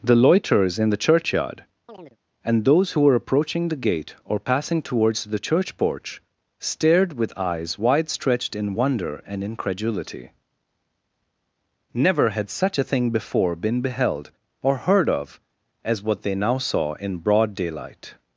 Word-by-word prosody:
The 120 0 +6
loiterers 120 - +5
in 110 0 +3
the 155 +11 +4
churchyard, 165 - -2 0.8
and 115 -1 +2
those 175 - +4
who 155 - 0
were 145 -3 +6
approaching 155 +7 0
the 150 -5 -5
gate 80 -3 -2
or 105 - -2
passing 140 +8 -1
towards 110 -3 +1
the 105 0 -4
church 180 +4 -1
porch, 450 +1 -3 0.4
stared 170 +2 +2
with 115 -3 -3
eyes 85 -2 -4
wide 135 +9 +2
stretched 125 -5 -1
in 105 -2 -4
wonder 115 - -1
and 100 0 -6
incredulity. 105 - -5 1.6
Never 140 -2 +3
had 105 -1 -4
such 190 - -1
a - - +4
thing 125 -3 0
before 95 -5 0
been 110 +8 -2
beheld 125 - -2 0.3
or 135 +1 +2
heard 190 +5 +3
of 70 0 -2 0.5
as 115 -3 -1
what 105 -1 -2
they 100 - -1
now 105 +6 0
saw 75 -11 -1
in 100 0 -6
broad 105 +4 +2
daylight. 85 -5 -8
115 Hz, 150 wpm, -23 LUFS, 100-140 Hz, 1.6 s, The